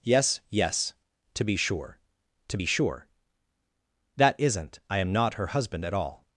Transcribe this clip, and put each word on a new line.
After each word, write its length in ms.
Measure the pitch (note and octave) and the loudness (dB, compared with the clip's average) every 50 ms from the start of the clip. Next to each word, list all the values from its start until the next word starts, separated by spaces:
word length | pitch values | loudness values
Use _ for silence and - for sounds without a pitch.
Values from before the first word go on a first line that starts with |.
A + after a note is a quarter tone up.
| _ | _
"Yes, 380 | A#2 A#2+ C3+ C3+ - - - _ _ | 4 4 4 4 2 -2 -4 _ _
yes, 440 | - G#2 F2+ - - - - - - _ _ _ _ _ _ _ _ | 0 2 2 2 0 -2 -4 -4 -8 _ _ _ _ _ _ _ _
to 100 | - - | -4 -2
be 120 | G#2 G2+ | 0 0
sure, 440 | F#2+ - - G2+ E2 C#2 - - _ _ _ _ _ _ _ _ _ _ | 0 0 -2 -2 -4 -6 -10 -16 _ _ _ _ _ _ _ _ _ _
to 100 | - - | -6 -6
be 100 | G2+ F2+ | -4 -2
sure...." 440 | - - - - F2 C2 B1 - _ _ _ _ _ _ _ _ _ _ _ _ _ _ _ _ _ _ _ _ _ _ | -2 0 0 0 0 -2 -6 -14 _ _ _ _ _ _ _ _ _ _ _ _ _ _ _ _ _ _ _ _ _ _
"That 200 | C3+ C#3 C#3 - - | 4 4 4 6 2
isn't, 420 | D3 C#3+ G#2+ F#2 D#2+ - - - _ _ | 0 0 0 -2 -6 -10 -14 -20 _ _
I 100 | G2+ G2 | -2 -2
am 140 | F#2+ F#2 | 0 2
not 220 | F#2+ A2+ A#2 A2 - | 2 2 2 0 -2
her 140 | - G2 F2+ | -4 -6 -2
husband 360 | - C#3+ B2 - - E2+ F2 | -2 -2 -2 -2 -6 -6 -6
at 100 | F2 F#2+ | -4 -2
all...." 300 | G2 E2 C#2 - - _ _ _ | -2 -4 -4 -8 -14 _ _ _